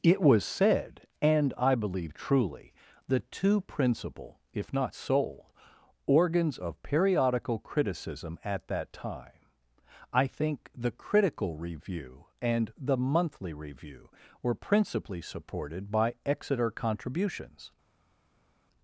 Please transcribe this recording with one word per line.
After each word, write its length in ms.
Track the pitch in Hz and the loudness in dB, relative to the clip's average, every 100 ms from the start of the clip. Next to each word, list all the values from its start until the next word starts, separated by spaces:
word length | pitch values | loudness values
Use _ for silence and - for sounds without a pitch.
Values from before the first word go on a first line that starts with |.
It 180 | 165 190 | 6 6
was 220 | 165 110 | 8 6
said, 640 | - - 208 110 - - - _ | 4 2 4 4 -2 -16 -20 _
and 320 | 156 156 143 - | 2 4 0 2
I 180 | 127 | 2
believe 380 | 127 104 92 82 | 2 0 -2 -6
truly, 600 | - - 135 98 67 - _ - - - | -8 2 2 2 -4 -16 _ -20 -20 -4
the 120 | 131 | -4
two 420 | - - 196 208 | -2 0 2 2
principal, 760 | - - 127 117 80 67 58 - _ | 0 0 0 0 -4 -10 -14 -16 _
if 220 | - - | -6 -4
not 220 | 135 117 | -2 -2
sole, 560 | - - 135 131 - - _ - - _ _ - | -6 0 0 0 -8 -20 _ -20 -20 _ _ 2
organs 500 | 156 170 170 165 - | 4 4 2 0 -2
of 240 | 87 - | -8 -8
periodical 800 | - 151 196 175 131 123 - 113 | -2 0 2 2 2 0 -2 -4
criticism 800 | - - 117 87 - 73 82 82 | -2 -2 0 -2 -8 -8 -8 -8
at 240 | 104 98 _ | -4 -6 _
that 240 | 92 - | -4 -4
time, 400 | - 117 78 - _ _ _ _ _ _ - - | -8 -8 -8 -12 _ _ _ _ _ _ -20 -2
I 140 | 123 | 0
think 460 | 135 - 156 147 - | 0 -2 -4 -4 -10
the 160 | - 120 | -4 -4
"Critical 640 | - - 208 196 - 92 | -4 0 2 2 0 -4
Review" 680 | 78 87 80 - 85 65 67 - _ | -4 -6 -8 -6 -8 -8 -16 -20 _
and 320 | 120 117 110 | -2 0 -2
the 220 | - 131 131 | -4 -2 0
"Monthly 560 | 131 151 175 - 92 | 2 0 -2 -4 -8
Review," 560 | 76 76 71 76 64 - _ - _ | -8 -10 -12 -14 -16 -20 _ -20 _
were 140 | 127 | -4
principally 680 | 110 - 208 208 110 - 90 | -4 2 2 2 -2 -4 -8
supported 680 | - - - 90 73 87 101 | -6 -10 -6 -6 -4 -6 -2
by 240 | 107 117 - 143 | 0 0 0 -4
Exeter 460 | 139 - 123 117 | -4 -2 -2 -2
contributions. 1000 | - 117 107 - 139 202 - 64 76 - _ _ _ _ _ _ _ _ _ _ _ | -2 -2 -2 -4 -4 -4 -4 -14 -16 -20 _ _ _ _ _ _ _ _ _ _ _